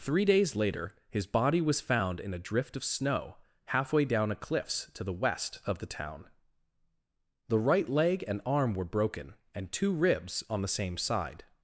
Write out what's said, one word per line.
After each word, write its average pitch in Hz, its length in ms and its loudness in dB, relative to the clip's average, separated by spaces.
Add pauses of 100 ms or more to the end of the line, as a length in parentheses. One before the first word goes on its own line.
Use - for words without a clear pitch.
Three 180 240 2
days 196 300 6
later 101 400 0 (160)
his 104 160 0
body 143 340 4
was 151 180 2
found 92 400 0
in 98 140 -6
a 90 60 -4
drift 110 360 -2
of 131 80 -4
snow, - 540 -2 (280)
halfway 139 380 2
down 110 280 2
a 104 40 0
cliffs - 580 -4
to - 100 -8
the 95 100 -2
west 101 540 -4
of 95 100 0
the - 80 -8
town. 76 420 -10 (1200)
The 113 100 4
right 151 280 2
leg 165 400 0
and 104 160 -2
arm 135 300 0
were 92 100 -2
broken 90 520 -2 (180)
and 95 160 -8
two 196 220 0
ribs 151 560 0
on 104 140 -2
the 95 60 -2
same 92 280 -4
side." - 480 -4 (200)